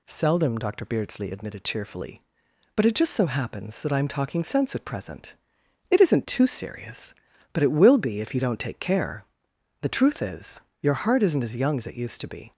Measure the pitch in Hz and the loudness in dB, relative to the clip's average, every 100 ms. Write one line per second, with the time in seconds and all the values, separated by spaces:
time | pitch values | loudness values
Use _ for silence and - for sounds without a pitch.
0 | - - 151 175 151 113 110 - 107 113 | -14 -2 2 2 2 0 -4 -6 -4 -2
1 | 104 - 101 98 104 98 - 110 101 90 | -2 -6 -6 -6 -8 -6 -6 -4 -6 -8
2 | - - _ _ _ _ _ - 214 220 | -10 -12 _ _ _ _ _ 2 2 4
3 | 330 - 165 131 120 - 104 - 147 139 | 0 2 2 2 -4 -6 -10 -6 0 0
4 | 143 - 139 170 170 277 269 117 - 101 | 0 -2 -2 -2 0 0 0 -4 -6 -8
5 | - 73 - - _ _ _ _ _ 392 | -8 -14 -16 -20 _ _ _ _ _ 4
6 | 370 156 - - 254 - - - 104 123 | 6 4 0 2 2 2 -8 -10 -14 -14
7 | - _ _ _ _ - 143 147 208 269 | -16 _ _ _ _ 0 2 8 8 8
8 | 139 104 110 127 123 113 - - - 185 | 2 -4 -2 -2 0 -2 -6 -6 -2 0
9 | 85 101 - _ _ _ _ _ 143 - | -2 -8 -16 _ _ _ _ _ -4 2
10 | 269 - 98 85 - - _ _ 143 135 | 2 2 -6 -6 -12 -14 _ _ -2 0
11 | 214 254 196 147 120 117 135 139 - 120 | 2 2 2 2 -2 -2 0 0 -4 -6
12 | 120 - - - - | -8 -6 -10 -10 -14